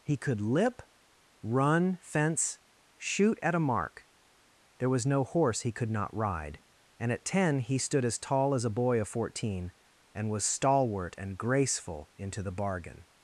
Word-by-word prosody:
He 145 -1 0
could 125 -7 -2
lip, 175 - +2 0.6
run, 155 - +3
fence, 155 0 +1 0.4
shoot 210 +2 +2
at 175 - +2
a - - +3
mark; 135 -8 -1 0.7
there 125 - +1
was 130 -1 +1
no 140 -1 +3
horse 130 -5 +2
he 120 - -2
could 120 -1 -4
not 100 -3 -3
ride, 90 -9 -3 0.4
and 120 +1 -2
at 120 - -4
ten 180 -7 +3
he 130 +1 -1
stood 135 +2 +1
as 115 -5 +1
tall 135 0 +1
as 125 -2 -1
a 115 -4 -2
boy 125 -1 +3
of 105 - -3
fourteen, 100 -4 -5 0.4
and 105 +1 -4
was 105 -1 -2
stalwart 120 - +2
and 95 0 -8
graceful 115 - 0
into 100 +1 -7
the 100 +1 -6
bargain. 95 -2 -6
120 Hz, 170 wpm, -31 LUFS, 105-140 Hz, 0.7 s, run